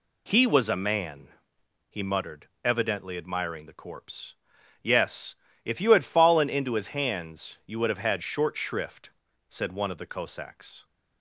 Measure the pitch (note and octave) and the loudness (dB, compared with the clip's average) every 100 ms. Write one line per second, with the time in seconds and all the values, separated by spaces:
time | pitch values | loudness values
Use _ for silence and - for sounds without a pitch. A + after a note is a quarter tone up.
0 | _ _ - G#3+ B3+ D#3+ G#2+ F#2 G2+ G#2+ | _ _ 2 4 6 4 4 -2 -2 -2
1 | E2 C#2+ D2+ - _ _ _ _ _ G#2+ | -6 -12 -20 -20 _ _ _ _ _ -6
2 | G2 G2 F2 D2+ - _ A#2+ A#2 A2 G2+ | -2 -2 -2 -14 -20 _ -2 0 0 -2
3 | F#2+ F2+ E2+ F2+ F2 E2 D2+ - F2+ D#2 | -6 -8 -4 -4 -4 -6 -12 -16 -12 -12
4 | - - - _ _ _ _ _ A2+ A#2+ | -14 -16 -16 _ _ _ _ _ 2 2
5 | F#2+ - - - _ _ - A2+ G#3+ G3+ | 2 -4 -10 -14 _ _ -6 -2 6 6
6 | C3+ E3+ E3 E3 C#3+ C#3 B2+ A2 G2 C#3 | 6 6 6 6 2 0 0 -2 -2 -4
7 | C#3 F#2+ E2 D#2 - - - A2+ A2+ G#2+ | -4 -4 -6 -12 -14 -16 -10 -2 -2 0
8 | G#2+ F#2+ - - D#3 - - A2 D#2+ - | 0 -2 -2 -2 -2 -2 -4 -4 -6 -10
9 | - _ _ _ _ - G2 F#2+ G2 F2 | -20 _ _ _ _ -6 -6 -2 -4 -4
10 | F2+ F#2 E2+ - C2+ - - - _ _ | -8 -8 -8 -10 -12 -14 -20 -20 _ _
11 | _ _ | _ _